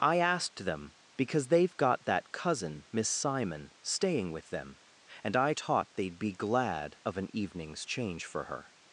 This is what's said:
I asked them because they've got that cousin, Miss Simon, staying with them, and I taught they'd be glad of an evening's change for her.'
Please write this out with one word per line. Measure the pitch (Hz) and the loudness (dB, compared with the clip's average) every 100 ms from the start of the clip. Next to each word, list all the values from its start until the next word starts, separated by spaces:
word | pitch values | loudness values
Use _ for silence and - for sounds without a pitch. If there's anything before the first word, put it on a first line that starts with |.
I | 143 175 | 4 4
asked | 175 180 - - | 4 2 -2 -4
them | 92 76 73 - - | -4 -4 -8 -16 -14
because | - 135 156 127 | -2 2 2 4
they've | 170 180 - | 6 6 4
got | 135 120 | 2 4
that | - 92 - | 2 0 0
cousin, | - 180 160 82 76 - | -4 -2 0 -2 -8 -4
Miss | 110 110 | -2 0
Simon, | - 147 135 101 76 71 - | 0 0 0 -2 -4 -12 -12
staying | - - 190 151 90 | -6 0 2 2 -2
with | 80 - | -6 -6
them, | 85 69 69 - - - - | -8 -8 -16 -20 -20 -20 -8
and | 110 123 | 0 2
I | 139 | 2
taught | 156 - 127 - | 0 2 2 2
they'd | - 95 87 | -4 -4 -2
be | 107 | -4
glad | 92 104 123 120 80 76 - | -2 2 2 2 -2 -6 -6
of | 110 95 | -6 -4
an | 95 | -4
evening's | 110 98 90 78 76 | -4 -4 -6 -10 -10
change | - - 113 82 | -8 -4 -4 -6
for | - 78 | -6 -6
her.' | 71 65 - _ - | -6 -10 -12 _ -20